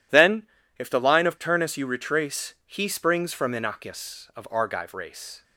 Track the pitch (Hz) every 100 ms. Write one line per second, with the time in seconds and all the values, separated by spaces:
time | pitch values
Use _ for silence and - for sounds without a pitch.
0 | _ 139 175 220 _ _ _ _ 123 131
1 | 131 160 175 - 165 175 160 - 135 123
2 | - 151 147 - - _ _ - 196 -
3 | 165 175 170 - 131 120 110 - 104 -
4 | - - - - 107 113 110 92 85 95
5 | 82 - - - _